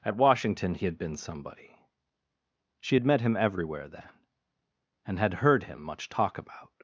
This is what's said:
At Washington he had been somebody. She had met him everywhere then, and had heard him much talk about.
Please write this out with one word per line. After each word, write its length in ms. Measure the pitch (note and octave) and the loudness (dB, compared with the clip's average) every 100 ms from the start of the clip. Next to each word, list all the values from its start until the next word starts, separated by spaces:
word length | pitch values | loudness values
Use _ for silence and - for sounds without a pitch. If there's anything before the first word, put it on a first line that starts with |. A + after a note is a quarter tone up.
At 140 | A2+ G#2 | -4 4
Washington 580 | C#3 B2 A2+ F#2+ F#2 | 4 4 2 -2 -4
he 100 | E2 | -2
had 120 | F#2+ D#2+ | -4 -4
been 180 | E2+ | -8
somebody. 640 | D2+ - D#2 C#2+ - - _ _ _ _ _ _ _ _ _ _ _ | -8 -10 -10 -12 -16 -20 _ _ _ _ _ _ _ _ _ _ _
She 160 | - | 2
had 100 | C3 | 2
met 160 | B2+ C#3 | 4 2
him 160 | A#2 G#2+ | 2 2
everywhere 520 | G#2+ F#2 D#2+ D2+ D2 | 0 0 -4 -6 -10
then, 200 | - - _ _ _ _ _ _ _ _ _ - | -16 -20 _ _ _ _ _ _ _ _ _ -8
and 120 | F#2 | -2
had 160 | G#2 | -2
heard 300 | F2+ C#3 C3+ | 2 4 4
him 180 | - C#2 | 0 -12
much 260 | D2+ D#2 - | -12 -12 -8
talk 300 | - G2+ - | -2 -2 -2
about. 340 | - - - _ | -14 -20 -20 _